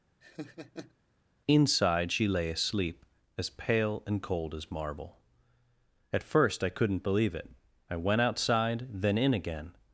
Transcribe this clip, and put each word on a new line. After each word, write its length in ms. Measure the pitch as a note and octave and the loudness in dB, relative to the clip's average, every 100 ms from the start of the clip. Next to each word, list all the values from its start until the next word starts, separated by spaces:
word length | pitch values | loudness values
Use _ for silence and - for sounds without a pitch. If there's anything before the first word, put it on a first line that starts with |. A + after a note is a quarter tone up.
| _ _ - - D3 - D3+ - - _ _ _ _ _ - | _ _ -20 -14 -14 -14 -16 -16 -18 _ _ _ _ _ 4
Inside, 640 | D3+ C#3+ - F#2+ E2+ E2+ | 6 6 4 2 2 0
she 160 | - G#2+ | 0 0
lay 220 | F#2 E2 | 2 0
asleep, 560 | D#2+ - G#2 F2 - _ _ _ - | -4 -2 -2 -2 -6 _ _ _ -10
as 140 | - | -10
pale 520 | - - A2+ G#2+ G#2 - | -6 0 2 2 -2 -4
and 160 | G#2 | -4
cold 320 | - F2 D#2+ | -2 -2 -2
as 160 | D#2 - | -8 -8
marble. 480 | D#2+ D2+ D2 D2 - _ _ _ _ _ _ _ _ _ | -6 -6 -8 -12 -16 _ _ _ _ _ _ _ _ _
At 120 | G2 | -6
first, 400 | - D#3 A#2+ - | 0 2 2 2
I 80 | F#2 | -4
couldn't 320 | - A2 F#2 | 0 0 0
believe 320 | G2+ G2 A2 | 0 2 2
it. 160 | E2 - - _ _ _ | -2 -10 -20 _ _ _
I 60 | F2 | -4
went 260 | F2+ G#2+ | 0 2
outside, 640 | A#2+ - - A2+ A2+ A#2 C3 | 0 0 0 0 0 -4 -6
then 300 | G2+ G#2 G#2 | -2 0 2
in 160 | C3+ | 2
again. 400 | A2 E2+ D#2 D#2+ - _ | 0 -2 -8 -10 -18 _